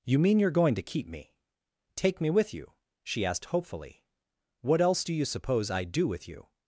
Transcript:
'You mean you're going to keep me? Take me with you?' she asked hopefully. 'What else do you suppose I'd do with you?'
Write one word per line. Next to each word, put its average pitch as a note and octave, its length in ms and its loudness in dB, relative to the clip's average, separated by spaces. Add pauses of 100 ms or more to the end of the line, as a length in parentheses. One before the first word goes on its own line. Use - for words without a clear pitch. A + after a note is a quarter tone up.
'You B2+ 140 2
mean G3 220 6
you're G3 120 4
going D#3+ 240 4
to G2 60 -4
keep - 260 -6
me? D#2+ 300 -14 (580)
Take F#3+ 240 0
me D#3 120 0
with G#3 240 2
you?' D2 180 -14 (300)
she - 200 -4
asked F2+ 220 -2
hopefully. E2+ 640 -6 (540)
'What D#3 200 2
else F3+ 240 2
do E3+ 100 -4
you D3+ 120 0
suppose A2 440 -2
I'd F#2 220 -4
do D#3+ 160 0
with F2 220 -6
you?' - 220 -16 (160)